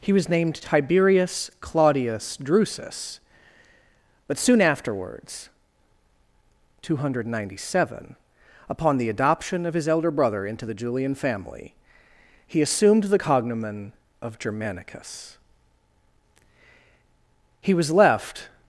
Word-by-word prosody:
He 200 - -2
was 195 -5 +3
named 165 -3 0
Tiberius 185 +5 +2
Claudius 135 -9 +1
Drusus, 185 +9 -2 1.1
but - - -4
soon 245 -4 +5
afterwards, 120 - -2 1.3
(two 160 - -3
hundred 130 -5 -4
ninety 100 -4 -7
seven) - - -2 0.5
upon 155 -4 0
the 120 -3 -2
adoption 165 - 0
of 170 - -4
his 165 -2 -2
elder 165 +1 +2
brother 110 -11 0
into 110 +3 -9
the 115 -2 -8
Julian 130 +5 -4
family, 105 -9 -7 0.7
he 155 - -1
assumed 210 +8 +4
the 200 0 +3
cognomen 115 - -2 0.3
of 115 -1 -11
Germanicus. 105 -4 -10 2.2
He 195 - +2
was 170 -4 +1
left 200 +6 +3
145 Hz, 105 wpm, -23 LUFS, 115-170 Hz, 2.2 s, soon